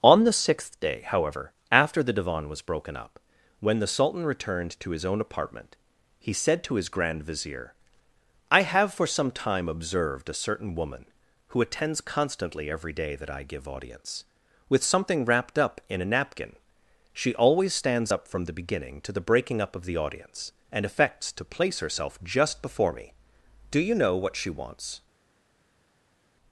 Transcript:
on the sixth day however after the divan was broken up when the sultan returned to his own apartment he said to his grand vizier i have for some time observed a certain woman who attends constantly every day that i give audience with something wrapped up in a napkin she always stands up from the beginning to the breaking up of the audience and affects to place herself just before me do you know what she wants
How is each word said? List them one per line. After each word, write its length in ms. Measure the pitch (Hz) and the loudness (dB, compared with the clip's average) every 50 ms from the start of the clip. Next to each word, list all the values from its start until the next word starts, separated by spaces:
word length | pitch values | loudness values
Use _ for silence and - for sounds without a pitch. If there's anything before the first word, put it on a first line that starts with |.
| - | 12
on 200 | 120 160 208 226 | 12 10 12 8
the 100 | 240 165 | 4 4
sixth 460 | - - - 151 - - - - _ | 2 2 0 0 0 -2 -16 -10 _
day 240 | - 78 64 57 - | -4 -4 -4 -4 -6
however 460 | - - 95 80 76 71 65 71 - _ _ _ _ | -2 0 0 0 0 -4 -6 -12 -12 _ _ _ _
after 300 | 117 127 143 147 - 170 | 4 4 4 4 0 0
the 120 | 139 123 107 | 0 2 0
divan 360 | 101 90 90 82 78 76 73 | 0 0 0 -2 -2 -4 -6
was 140 | 76 - - | -10 -10 -6
broken 340 | - 82 78 - - 73 | -4 -4 -4 -4 -8 -10
up 220 | 62 57 - _ - _ _ _ _ _ _ _ _ | -10 -12 -14 _ -20 _ _ _ _ _ _ _ _
when 180 | 104 104 107 | 2 2 2
the 100 | 110 104 | 2 2
sultan 380 | 98 - - 135 151 - 175 170 | 0 2 2 2 2 2 -2 -4
returned 540 | 151 127 - - 110 92 87 87 85 - _ | -4 -4 -4 -4 -4 -2 -2 -2 -4 -8 _
to 100 | - 98 | -6 -6
his 160 | 85 78 85 | -4 -2 -2
own 160 | 92 98 107 | -2 -2 -2
apartment 540 | 107 _ - - 71 - - 57 - _ - _ _ _ _ _ _ _ _ | -2 _ -4 -6 -6 -6 -8 -16 -18 _ -20 _ _ _ _ _ _ _ _
he 160 | _ - - - | _ -6 -6 -4
said 300 | - - 156 160 175 - | 0 2 2 0 0 -2
to 120 | - 131 | -2 -2
his 140 | 101 85 - | -2 -2 -2
grand 340 | - 95 87 82 80 80 76 | -2 -2 0 0 -2 -4 -6
vizier 520 | 80 80 73 - 76 69 62 60 - _ _ _ _ _ _ _ _ _ _ _ _ _ _ _ _ | -8 -8 -8 -8 -8 -10 -12 -14 -16 _ _ _ _ _ _ _ _ _ _ _ _ _ _ _ _
i 140 | 147 185 190 | 4 4 4
have 320 | 143 170 190 208 196 - | 4 2 2 2 2 0
for 100 | - 175 | -2 -2
some 240 | - - - 143 127 | 0 0 0 0 0
time 400 | - - - 113 98 92 87 82 | -2 -4 -2 -2 0 0 0 -2
observed 580 | 80 82 80 80 92 90 82 73 67 67 - | -4 -4 -6 -2 0 0 0 0 -2 -6 -8
a 120 | 69 71 - | -10 -8 -6
certain 340 | - 113 107 - 104 101 85 | -4 -4 -4 -4 -6 -6 -4
woman 320 | 82 80 73 62 60 - _ _ _ _ _ _ _ _ _ | -4 -4 -6 -6 -14 -16 _ _ _ _ _ _ _ _ _
who 120 | - 123 | 0 0
attends 400 | 117 - - - 156 156 156 - | 0 0 -2 -4 -2 -2 -2 -4
constantly 680 | - - - 147 147 135 - - 95 82 - 78 76 | -6 -4 -2 -2 -2 -2 -2 -6 -6 -6 -4 -6 -6
every 260 | 73 78 80 - 82 73 | -6 -6 -6 -6 -8 -6
day 220 | 78 78 76 71 | -4 -4 -4 -6
that 140 | 69 73 71 | -8 -8 -10
i 140 | 67 69 71 | -10 -10 -10
give 240 | 69 73 71 65 | -10 -12 -10 -10
audience 560 | 69 67 65 65 62 58 - _ - - - - _ _ _ _ _ _ _ _ _ | -10 -12 -10 -12 -14 -18 -16 _ -12 -12 -12 -12 _ _ _ _ _ _ _ _ _
with 140 | 135 131 - | 2 2 4
something 400 | - - 185 196 - 185 151 123 | 4 2 2 2 2 0 0 4
wrapped 360 | 117 120 123 123 - _ 151 | 4 4 4 2 0 _ 0
up 220 | 143 - - - _ | 0 0 -2 -10 _
in 140 | _ 95 92 | _ -4 -4
a 40 | 90 | 0
napkin 520 | 98 113 131 143 - - - 62 53 - - _ _ _ _ _ _ _ _ _ _ _ | 0 0 0 0 -2 -8 -12 -12 -12 -12 -20 _ _ _ _ _ _ _ _ _ _ _
she 220 | - - 127 - | -2 -2 -2 2
always 400 | - 117 127 156 180 190 190 - | 6 6 6 6 6 2 0 -2
stands 360 | - - 135 123 120 113 104 | -2 0 0 0 0 0 0
up 200 | 101 - - - | -2 -4 -4 -6
from 160 | - 95 90 | -6 -6 -4
the 120 | 85 80 | -4 -8
beginning 440 | 92 87 - 107 85 69 65 69 73 | -10 -6 -6 -6 -6 -6 -8 -12 -12
to 100 | - - | -12 -6
the 160 | 95 98 87 | -6 -6 2
breaking 340 | - 113 123 120 - 127 110 | 4 4 4 4 2 -2 -2
up 140 | 101 - - | -2 -4 -6
of 80 | 92 85 | -10 -6
the 140 | 90 85 | -4 -2
audience 560 | 82 76 73 - - - - _ - - - _ _ _ _ | -2 -2 -2 -6 -10 -16 -18 _ -14 -14 -14 _ _ _ _
and 140 | - 107 101 | -4 -4 -4
affects 480 | 95 - - 147 - - - - - - | -2 4 4 4 4 2 -8 -12 -12 -10
to 120 | - - | -10 -12
place 360 | - - - 175 190 - - | -12 -4 -2 -2 -2 -2 -4
herself 420 | - 76 - - 76 71 - - 90 | -6 -4 -4 -4 -6 -6 -6 -10 -12
just 380 | 85 - 127 151 151 - - | -2 0 2 2 0 0 -8
before 320 | - 127 - - 104 85 78 | -10 -10 0 2 2 2 2
me 220 | 58 - - _ _ _ _ _ _ _ - - - - - | -4 -14 -16 _ _ _ _ _ _ _ -20 -20 -20 -16 0
do 120 | - 143 | 0 0
you 140 | 170 208 233 | 2 2 2
know 200 | 208 131 95 90 | 2 2 2 2
what 220 | 95 95 95 - | 2 0 -2 -4
she 120 | - - 95 | -4 -6 -6
wants 520 | 78 69 65 58 - - - - - - _ _ _ _ _ _ _ _ _ _ _ _ _ _ _ _ _ _ _ _ _ _ _ _ _ _ _ _ _ _ | -6 -6 -10 -12 -12 -14 -12 -14 -14 -14 _ _ _ _ _ _ _ _ _ _ _ _ _ _ _ _ _ _ _ _ _ _ _ _ _ _ _ _ _ _